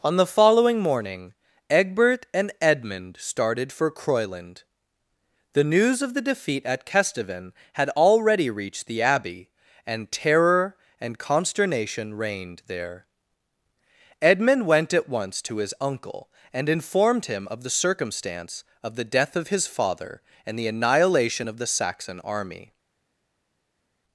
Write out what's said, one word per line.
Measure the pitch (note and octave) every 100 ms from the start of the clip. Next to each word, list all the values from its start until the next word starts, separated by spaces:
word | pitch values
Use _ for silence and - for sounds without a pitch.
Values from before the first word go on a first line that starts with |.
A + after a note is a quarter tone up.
On | D3
the | F3+
following | F3+ - G#3+ A3+ A#3+ A3+
morning | F3+ B2+ G2 F#2 F#2 _ _ _ _
Egbert | D#3 F#3+ F#3+ A#3+ B3 -
and | F3+ G3+ -
Edmund | D#3+ C#3+ A2+ F#2+ F#2 F2
started | - - A2+ A#2 C3
for | - D#3
Croyland. | - - B2+ G#2 F2+ F2 F2+ _ _ _ _ _ _ _ _ _
The | C#3+
news | D3 E3+ A#3 B3+
of | C#4
the | C4
defeat | B3+ B3+ - C#3
at | B2 C3 -
Kesteven | G3 F#3+ - F#2+ F2+ F#2 _ _
had | - C#3
already | C#3+ F3 A3 G#3+ G#3 C3+
reached | G#2 G2 - -
the | A2+
abbey, | A#2+ C#3 F2+ F2+ F2+ _ _ _
and | - A2+ G#2+
terror | - D#3 D#3 E3+ F3+ F#3+ _ _ _
and | A#2+ A2+
consternation | - D3 F3+ - G3+ C3 G#2+ - G#2+
reigned | G#2 G#2+ G2 F2+ E2+
there. | - F2+ F2 F2+ _ _ _ _ _ _ _ _ _ _ _ _
Edmund | D#3 F#3+ A#3 C4+
went | F#3 D#3 D#3+
at | F3 -
once | A#2+ F#2+ -
to | - A2
his | G2+ -
uncle | C#3 C3+ - G2 - _ _
and | B2+ D3
informed | D#3+ C#3 F#3+ A3 B3 -
him | G2+ G2
of | A#2
the | B2
circumstance | - F3+ F#3+ A#2 - G2 F2 E2+ - - _
of | A2+
the | A2+
death | A2+ B2+ C#3+
of | F3+ D#3+
his | G3 -
father | - G2+ F2 F2+ - _ _ -
and | A2+
the | A2+
annihilation | A2+ A#2 C#3+ F#3 D#3+ A#2 - A#2
of | A2+
the | A#2+
Saxon | - F#2 - - F2+
army. | - G#2 F#2+ F2 - _ _ _ _ _ _ _ _ _ _ _ _ _ _